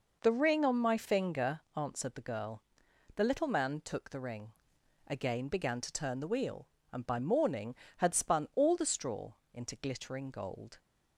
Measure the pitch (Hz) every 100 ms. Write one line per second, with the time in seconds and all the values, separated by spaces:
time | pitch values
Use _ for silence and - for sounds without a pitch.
0 | _ _ 226 233 311 311 277 240 233 226
1 | - 196 185 147 123 156 _ - 147 -
2 | 131 - 123 110 107 110 _ _ _ _
3 | - - 220 269 311 180 131 151 - 143
4 | - 139 127 110 107 _ _ _ _ _
5 | - 143 131 120 135 190 135 120 - -
6 | 143 127 156 247 180 98 - _ _ 127
7 | 120 120 139 269 285 120 107 - - -
8 | 180 - - 160 151 - 294 349 311 -
9 | 139 98 104 - _ 120 120 - 135 123
10 | - 131 135 117 98 107 107 - _ _
11 | _